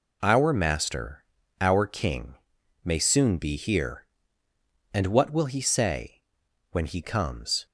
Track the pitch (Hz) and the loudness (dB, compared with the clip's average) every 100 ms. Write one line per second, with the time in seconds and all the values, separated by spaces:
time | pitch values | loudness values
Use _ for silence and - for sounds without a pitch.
0 | _ _ 101 120 156 123 80 78 - 69 | _ _ 4 4 4 2 2 0 -2 -6
1 | 55 73 _ _ _ _ 92 95 104 - | -8 -14 _ _ _ _ 4 4 2 -2
2 | 90 65 58 - _ _ _ _ 87 80 | -4 -4 -8 -18 _ _ _ _ -2 0
3 | - 139 131 87 76 73 - 95 62 60 | 2 4 4 2 -2 -4 0 0 0 -8
4 | _ _ _ _ _ _ _ _ _ 104 | _ _ _ _ _ _ _ _ _ -2
5 | 92 113 147 156 143 135 - - 107 67 | 2 2 2 -2 -2 -4 -2 0 0 -2
6 | 58 _ _ _ _ _ _ 87 76 87 | -8 _ _ _ _ _ _ -4 -4 -6
7 | - 113 78 58 55 - - | -4 -4 -2 -6 -4 -4 -2